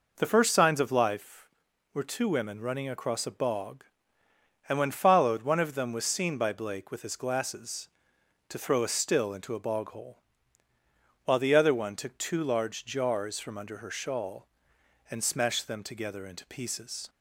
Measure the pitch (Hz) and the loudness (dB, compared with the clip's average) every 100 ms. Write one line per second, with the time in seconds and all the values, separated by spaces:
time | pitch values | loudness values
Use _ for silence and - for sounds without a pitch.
0 | _ - 170 220 226 - 160 147 123 127 | _ -4 4 6 6 6 6 4 2 4
1 | 110 104 - - - _ _ _ _ 147 | 2 0 -10 -20 -20 _ _ _ _ -8
2 | 139 - 233 139 104 104 120 131 135 123 | -8 -2 0 0 -2 -6 -6 -4 -6 -4
3 | 131 113 127 - 127 107 98 135 - _ | -2 -2 -4 -2 -2 0 -6 -14 -20 _
4 | _ _ _ _ _ _ - 139 139 - | _ _ _ _ _ _ -4 0 0 4
5 | 190 185 127 113 120 165 156 135 123 117 | 8 8 6 2 0 0 0 -2 -4 -2
6 | - - 180 135 110 98 110 98 - 117 | -2 -2 -2 0 -2 -2 -6 -6 -8 -10
7 | 110 - 127 127 131 104 117 - - _ | -8 -6 -2 -2 -2 -8 -10 -10 -12 _
8 | _ _ _ _ _ - - 131 113 - | _ _ _ _ _ -10 0 2 2 -2
9 | - 156 107 98 - 110 117 110 104 113 | 2 2 0 -6 -8 -6 -2 -4 -4 -12
10 | 123 - _ _ _ _ _ _ _ _ | -16 -20 _ _ _ _ _ _ _ _
11 | _ _ - 131 135 147 156 123 104 101 | _ _ 2 4 8 8 8 4 -2 -6
12 | 131 _ - 165 151 113 113 - 117 135 | -10 _ -4 -2 0 0 0 -6 -6 -2
13 | 127 110 104 104 - 104 104 104 104 - | 0 0 -2 -8 -8 -10 -10 -12 -10 -8
14 | - 131 95 113 - _ _ _ _ _ | -4 -4 -4 -10 -18 _ _ _ _ _
15 | _ 113 - 127 120 - - 110 101 110 | _ -4 -2 0 0 0 -6 -10 -10 -8
16 | 107 98 95 90 - - 120 - 117 - | -8 -8 -12 -14 -14 -10 -6 -8 -8 -12
17 | - _ | -12 _